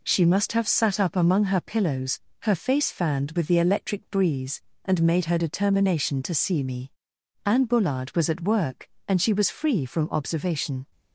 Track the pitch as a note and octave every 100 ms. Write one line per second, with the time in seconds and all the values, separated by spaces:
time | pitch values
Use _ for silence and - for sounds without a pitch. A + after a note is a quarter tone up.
0 | - - E3+ F#3+ - A3+ A3 - G#3+ F#3+
1 | F#3 F#3+ E3+ F#3+ G3 F#3 - A3+ F#3 C3
2 | C3 - - - - F#3+ - C#4 - -
3 | E3 C#3 C#3 D#3 D#3 F3 F3 G3+ - G#3
4 | _ G3 F#3 C3+ C3 - - - - F3+
5 | E3 F3 E3+ E3+ E3 - G3+ G3 G3 E3
6 | - C3+ C3 E3 - E3 C3 B2 C3 _
7 | _ _ _ _ - B3 A#3 A#3+ F3 C3
8 | C3 F3 E3 D#3 E3 A3 C#3+ - - -
9 | - F#3 - G3+ G3+ - D#4 G#3+ C3 E3
10 | D3+ D#3 - D#3 F3 D#3 - C3 C3+ _
11 | _